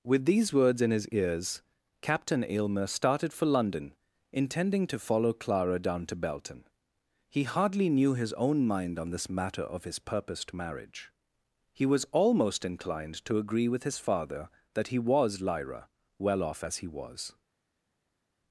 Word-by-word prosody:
With 130 +2 +3
these 210 +4 +5
words 125 -3 +5
in 120 - +5
his 110 -2 +1
ears 90 -5 -1 0.4
Captain - - +1
Aylmer 100 -1 -1
started 135 +9 +1
for 165 - -1
London, 105 - +1 0.4
intending 175 +8 +1
to - - -3
follow 115 0 +2
Clara 90 -4 0
down 90 -2 -3
to - - -5
Belton. 65 -7 -6 0.7
He 140 -1 +1
hardly 195 +7 +2
knew 135 -3 +4
his 115 -3 -2
own 135 +2 +2
mind 95 -6 -1
on 80 +1 -5
this 85 -1 -4
matter 95 0 -3
of - - -7
his - - -6
purposed - - -5
marriage. - - -9 0.6
He 135 - 0
was 140 0 +3
almost 190 - +4
inclined 80 -3 -6
to 110 - 0
agree 110 +3 +1
with 125 +1 -1
his 145 -2 -2
father - - -3 0.2
that 110 - -1
he 125 - -2
was 120 -4 +3
lyra 95 0 -4 0.3
well 100 -1 +1
off 80 -4 -4
as - - -3
he - - -9
was. - - -9
115 Hz, 160 wpm, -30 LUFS, 95-135 Hz, 0.7 s, these